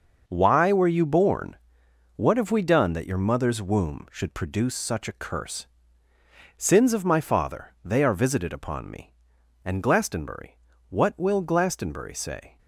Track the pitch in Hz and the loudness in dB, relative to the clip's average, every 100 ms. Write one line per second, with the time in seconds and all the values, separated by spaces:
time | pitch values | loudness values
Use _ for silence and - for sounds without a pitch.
0 | _ _ _ 87 98 139 180 196 180 170 | _ _ _ 2 4 4 4 4 2 2
1 | 156 160 196 98 50 - _ _ _ _ | 2 4 2 0 -6 -14 _ _ _ _
2 | _ - 123 233 214 220 170 160 95 82 | _ 0 2 2 2 0 4 4 4 0
3 | - 92 98 123 127 113 92 107 82 71 | -2 0 2 2 2 0 0 0 0 -4
4 | - - 92 - 78 104 127 - - 117 | -14 -8 -8 -6 -4 -2 -2 -4 -6 -6
5 | - - - 92 - - - _ _ _ | -6 -12 -8 -8 -8 -12 -14 _ _ _
6 | _ _ _ - - _ - 185 254 220 | _ _ _ -20 -20 _ 4 6 6 2
7 | 180 160 - 104 71 - - _ 85 123 | 2 0 2 0 0 -8 -16 _ -2 0
8 | 143 92 127 131 85 71 - 71 52 50 | 2 2 0 0 -4 -8 -8 -8 -10 -16
9 | - _ _ _ _ _ 90 95 110 190 | -18 _ _ _ _ _ -6 -2 2 0
10 | - 87 69 50 - _ _ _ _ 92 | 0 -6 -8 -12 -16 _ _ _ _ 0
11 | 196 - 185 202 170 170 185 - 85 69 | 0 0 0 0 0 0 0 -4 -8 -8
12 | 60 - - 64 - _ | -12 -10 -10 -10 -14 _